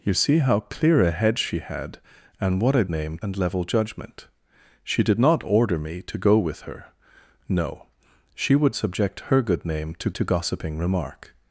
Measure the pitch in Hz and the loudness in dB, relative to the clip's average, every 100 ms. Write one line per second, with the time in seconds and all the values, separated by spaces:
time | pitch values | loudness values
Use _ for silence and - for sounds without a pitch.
0 | - 92 - 156 131 107 - - 156 156 | 0 0 2 2 4 0 -2 0 2 4
1 | 87 82 107 117 - 82 - 73 71 - | 4 2 0 0 -4 -6 -6 -8 -8 -12
2 | _ - _ _ 95 92 120 139 98 80 | _ -20 _ _ 0 2 2 2 2 -2
3 | 78 82 101 95 90 92 87 113 107 - | -4 -6 -6 -2 -2 -2 0 0 -2 -8
4 | - - - _ _ _ _ _ - - | -14 -16 -20 _ _ _ _ _ -4 0
5 | 110 104 135 160 - 104 113 82 78 87 | 2 4 4 2 2 0 2 -2 -4 -8
6 | - 92 101 107 85 71 - - - _ | -8 0 4 4 2 -6 -12 -14 -16 _
7 | _ _ _ _ - 90 80 - - _ | _ _ _ _ -2 0 0 -6 -20 _
8 | _ _ _ - - 143 147 - 98 90 | _ _ _ -10 2 4 2 0 -4 -2
9 | 101 - - 135 117 82 82 78 78 80 | -2 -4 0 0 2 0 0 -4 -6 -6
10 | 101 - - 87 - 92 82 78 87 95 | -6 -4 -2 0 -2 -6 -6 -2 -2 -2
11 | 69 - - _ _ | -4 -10 -20 _ _